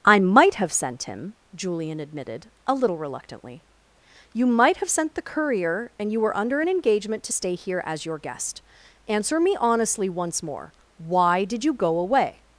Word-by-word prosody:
"I 205 0 +10
might 270 - +7
have 185 -6 -3
sent 125 -1 -1
him," 190 +6 -12 0.2
Julian 165 -4 -6
admitted, 145 - -12 0.2
a 260 - +2
little 240 -10 0
reluctantly. 130 -2 -12 0.7
"You 245 +3 +1
might 250 +9 +5
have 400 -2 -5
sent 315 -3 +1
the 355 - -5
courier 235 - -2
and 210 0 -4
you 225 - -1
were 220 -1 0
under 245 +9 0
an 315 - +1
engagement 220 - 0
to 235 - -3
stay 185 -6 -1
here 180 -1 -5
as 155 -1 -6
your 160 -1 -7
guest. - - -7 0.5
Answer 210 +8 0
me 375 +3 +3
honestly 230 -4 +2
once 175 -2 -3
more. 145 -6 -11 0.2
Why 180 +2 +2
did 235 +2 -6
you 315 +1 +2
go 170 - 0
away?" 180 +10 0
205 Hz, 180 wpm, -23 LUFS, 170-245 Hz, 0.7 s, I